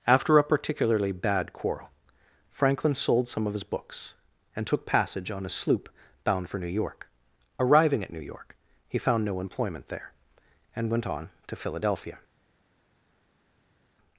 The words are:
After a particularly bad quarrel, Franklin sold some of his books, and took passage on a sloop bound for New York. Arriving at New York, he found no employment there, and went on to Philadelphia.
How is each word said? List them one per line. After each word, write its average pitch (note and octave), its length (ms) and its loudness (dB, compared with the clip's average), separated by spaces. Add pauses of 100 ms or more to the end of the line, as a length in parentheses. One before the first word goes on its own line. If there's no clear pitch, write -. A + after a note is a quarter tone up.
After C3+ 320 6
a D3 40 4
particularly A2+ 680 0
bad F#2 420 -2
quarrel, - 380 -4 (600)
Franklin C#3 440 2
sold B2 340 2
some A2 160 -2
of G#2 80 -2
his G2+ 100 -4
books, - 520 -8 (400)
and G#2+ 100 -4
took - 220 -2
passage G2 420 0
on G2 160 -6
a F#2 40 -6
sloop - 400 0 (340)
bound F#2 260 0
for - 80 -6
New F2 160 -4
York. G2 340 -4 (520)
Arriving C#3 440 4
at - 80 -10
New D#2+ 80 -6
York, - 360 -12 (320)
he - 100 -2
found A#2 260 2
no G2 160 -2
employment F#2 500 -4
there, - 220 -8 (640)
and A#2 140 -2
went A2+ 160 0
on D#2+ 240 -4 (160)
to - 100 -8
Philadelphia. F2+ 600 -2 (2000)